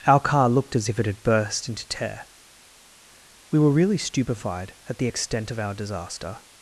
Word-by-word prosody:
Our 140 +1 +9
car 140 -3 +4
looked 135 +3 +1
as 120 -2 +1
if 115 - -3
it - - +1
had 105 +1 -4
burst 110 -1 +2
into 110 -2 -7
tear. - - -6 1.2
We 155 - +5
were 150 -1 +7
really 180 +7 +4
stupefied 115 - -3 0.2
at 130 - -6
the 125 - -1
extent 115 -1 -3
of 120 - -7
our 105 -2 -4
disaster. 100 -4 -8
115 Hz, 180 wpm, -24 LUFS, 105-135 Hz, 1.2 s, Our